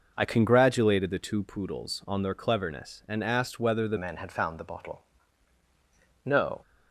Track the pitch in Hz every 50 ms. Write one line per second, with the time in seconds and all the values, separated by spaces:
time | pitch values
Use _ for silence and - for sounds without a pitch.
0 | _ _ _ - 107 - - 117 110 101 120 123 131 131 117 123 113 107 104 95
1 | 95 85 95 87 - - 110 104 95 - - 104 95 - 78 62 55 - - -
2 | - - 98 98 98 95 95 - - 123 117 104 95 85 73 62 - - - -
3 | _ - 107 107 101 107 120 123 123 - - - 113 117 110 113 113 107 107 92
4 | 90 90 82 78 92 90 - - 101 82 82 82 - - 87 82 - - - -
5 | _ _ _ _ _ _ _ _ _ _ _ _ _ _ _ _ _ _ _ _
6 | _ _ _ _ _ 131 139 135 92 67 - - - _ _ _ _ _